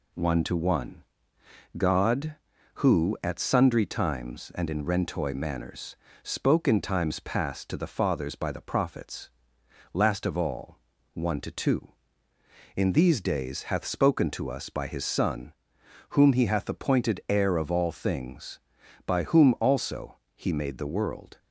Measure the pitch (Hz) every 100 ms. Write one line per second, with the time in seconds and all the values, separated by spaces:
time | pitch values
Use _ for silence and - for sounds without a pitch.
0 | _ - 85 82 80 87 87 80 60 -
1 | _ _ _ _ _ - _ - 92 92
2 | 101 127 151 151 _ _ _ - 139 92
3 | 85 - - - - 127 131 117 101 -
4 | 87 65 62 64 - - 80 76 73 87
5 | 87 82 73 65 76 65 58 - - -
6 | _ - - - 131 165 151 107 - 92
7 | 80 - - 104 78 69 - 76 78 -
8 | 101 78 73 - 76 69 - 113 85 -
9 | - - - _ _ _ _ - - 87
10 | 107 101 95 80 80 58 - - _ _
11 | _ - 85 76 - - - 98 - _
12 | _ _ _ _ _ - - - 95 92
13 | 180 127 90 73 65 67 - 92 - -
14 | 139 - 82 - 69 67 - - 69 71
15 | - - 104 60 62 _ _ _ _ -
16 | _ 139 143 123 107 104 - 87 - 131
17 | 117 95 - 104 98 85 76 87 87 -
18 | 110 78 64 67 - - _ _ - -
19 | - 90 82 165 143 113 131 135 - 58
20 | 57 - _ _ 95 76 71 65 73 90
21 | 98 50 - - _